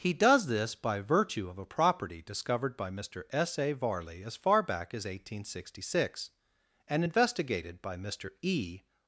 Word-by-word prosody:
He 180 -1 +2
does 235 - +7
this 110 -1 0
by 110 -2 -2
virtue 110 - +2
of 90 +2 -12
a 95 - -9
property 160 - +1
discovered 120 +7 -2
by 100 -5 -5
Mister 95 -1 -9
S. 170 +3 0
A. 145 +1 +1
Varley 90 - -4
as 115 +1 -8
far 210 - +5
back - - -5
as 110 - -6
eighteen 100 +2 -8
sixty 105 - -8
six, - - 0 0.6
and 150 +3 +1
investigated 170 - +1
by 95 -3 -7
Mister 95 0 -8
E. 95 - -2
110 Hz, 170 wpm, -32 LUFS, -, 0.6 s, does